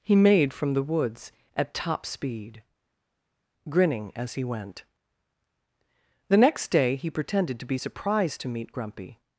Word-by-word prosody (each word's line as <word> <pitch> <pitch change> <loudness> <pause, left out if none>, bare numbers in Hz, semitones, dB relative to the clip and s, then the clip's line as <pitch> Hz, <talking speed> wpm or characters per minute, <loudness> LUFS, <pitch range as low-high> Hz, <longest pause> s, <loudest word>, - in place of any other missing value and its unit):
He 205 0 +3
made 200 -9 +7
from 140 -2 -2
the 135 0 +1
woods 135 -7 -3 0.2
at - - -2
top - - -3
speed, 110 -3 -7 1.0
grinning 145 - +1
as 120 0 -6
he 130 - -4
went. 110 -6 -8 1.4
The 200 - +6
next 260 +7 +5
day 130 0 +3
he 165 +5 -5
pretended 155 - -2
to - - -10
be 130 +1 -2
surprised 200 +4 -2
to 130 - -5
meet 115 -1 -7
Grumpy. 105 -6 -10
135 Hz, 145 wpm, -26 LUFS, 115-175 Hz, 1.4 s, made